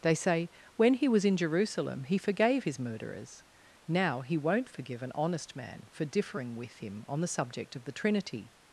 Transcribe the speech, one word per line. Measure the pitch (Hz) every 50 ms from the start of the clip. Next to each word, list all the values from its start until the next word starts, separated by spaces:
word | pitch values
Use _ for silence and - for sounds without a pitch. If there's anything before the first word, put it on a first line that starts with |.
They | - 165 165
say | - - 190 170 165 170 170 - - - - -
when | - 220 240 269
He | 240 294
was | 269 226 208 180
in | 202 190
Jerusalem, | 175 175 156 156 175 214 214 - - 143 135 131 131 135
He | 139 190
forgave | 196 - 208 196 - 214 233 269 269
His | - - 135 -
murderers. | 127 120 113 110 113 110 95 95 113 - - - - - - - - - - - -
Now | - 160 180 190 170 123 127
He | 131 127 170
won't | 156 139 160 190 240 262 -
forgive | - - 120 - 123 117
an | 131 127 -
honest | 151 151 170 180 156 - - -
man | 139 120 107 - - - -
for | - - 160
differing | 143 - 202 190 - - 147 127 120 117
with | 113 120 120 - -
Him | 123 104 98 104 113 -
on | 139 147
the | 175
subject | 170 - - 139 120 - - 107 - -
of | 135 -
the | -
Trinity. | - - - 214 214 202 - - - 110 98 113 - - - -